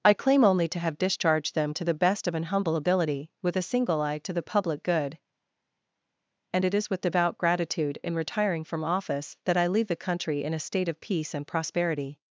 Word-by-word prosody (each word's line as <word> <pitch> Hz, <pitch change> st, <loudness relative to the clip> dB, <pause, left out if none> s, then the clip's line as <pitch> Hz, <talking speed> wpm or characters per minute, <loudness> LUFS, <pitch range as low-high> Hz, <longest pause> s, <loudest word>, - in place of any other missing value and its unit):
I 210 Hz, 0 st, +9 dB
claim 270 Hz, +4 st, +5 dB
only 185 Hz, -5 st, +5 dB
to 175 Hz, -, -4 dB
have 165 Hz, -3 st, -2 dB
discharged 160 Hz, -4 st, +2 dB
them 150 Hz, -1 st, -1 dB
to 175 Hz, -, -3 dB
the 170 Hz, -, +2 dB
best 180 Hz, +5 st, +2 dB
of 175 Hz, -, 0 dB
an 165 Hz, 0 st, -3 dB
humble 195 Hz, -4 st, +1 dB
ability, 160 Hz, -3 st, 0 dB
with 180 Hz, 0 st, 0 dB
a 185 Hz, -, +2 dB
single 185 Hz, -5 st, 0 dB
eye 150 Hz, 0 st, -1 dB
to 165 Hz, +4 st, -6 dB
the 175 Hz, -, -1 dB
public 170 Hz, -6 st, -1 dB
good, 160 Hz, -3 st, -1 dB, 1.3 s
and 185 Hz, 0 st, +2 dB
it 185 Hz, +1 st, +1 dB
is 210 Hz, +1 st, +1 dB
with 190 Hz, -3 st, -2 dB
devout 175 Hz, -1 st, +2 dB
gratitude 170 Hz, -4 st, 0 dB
in 170 Hz, -, -2 dB
retiring 165 Hz, +1 st, -1 dB
from 160 Hz, 0 st, -5 dB
office 165 Hz, -4 st, -2 dB
that 180 Hz, -1 st, +2 dB
I 175 Hz, 0 st, +4 dB
leave 215 Hz, +5 st, +1 dB
the 170 Hz, -3 st, -2 dB
country 170 Hz, -5 st, -2 dB
in 155 Hz, +2 st, -3 dB
a 160 Hz, -, -2 dB
state 185 Hz, +4 st, -2 dB
of 160 Hz, -1 st, -4 dB
peace 165 Hz, -7 st, -3 dB
and 145 Hz, -1 st, -5 dB
prosperity. 160 Hz, -3 st, -2 dB
170 Hz, 215 wpm, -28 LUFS, 155-185 Hz, 1.3 s, I